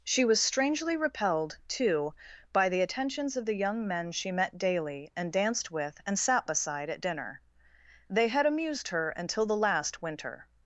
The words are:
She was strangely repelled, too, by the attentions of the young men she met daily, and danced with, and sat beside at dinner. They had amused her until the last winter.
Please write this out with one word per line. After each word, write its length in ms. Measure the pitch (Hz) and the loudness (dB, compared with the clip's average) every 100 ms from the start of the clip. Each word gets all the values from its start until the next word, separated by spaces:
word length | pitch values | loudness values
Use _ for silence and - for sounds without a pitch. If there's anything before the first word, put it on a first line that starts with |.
She 220 | - - | 0 2
was 160 | 240 214 | 4 4
strangely 560 | - - 277 302 330 330 | 4 2 2 0 -2 0
repelled, 640 | 302 - 202 160 156 - - | 0 0 0 2 -2 -8 -10
too, 480 | - 240 151 147 - - - - | 0 2 2 0 -8 -20 -20 0
by 160 | 196 190 | 2 4
the 120 | 180 | 2
attentions 560 | 185 254 277 285 285 262 | 2 0 -4 -2 -2 -2
of 80 | |
the 80 | 220 | -2
young 340 | 208 196 226 214 | 0 0 0 -2
men 240 | 170 170 | -2 -4
she 200 | 165 190 | -4 -2
met 260 | 185 185 180 | 0 0 2
daily, 540 | 190 180 151 143 147 | 0 2 -2 -8 -10
and 160 | - 175 | -6 -2
danced 380 | 190 208 233 - | 0 0 -2 -4
with, 320 | 160 147 - - | -4 -4 -6 -4
and 100 | 196 | 0
sat 300 | - 254 - | 2 2 0
beside 420 | 156 - 147 147 | -2 -2 -4 -6
at 100 | 147 | -4
dinner. 380 | 185 156 113 139 _ _ - - - - - | -4 -4 -8 -12 _ _ -20 -20 -20 -20 -2
They 200 | 190 226 | 2 4
had 180 | 269 294 | 4 4
amused 400 | 302 320 285 - | 2 -2 -4 -2
her 240 | 170 160 | -2 -2
until 340 | - 175 - | -4 -4 0
the 100 | 214 | 0
last 460 | 214 208 165 147 - | 2 2 2 -2 -6
winter. 460 | 165 151 131 - - _ | -8 -6 -8 -10 -18 _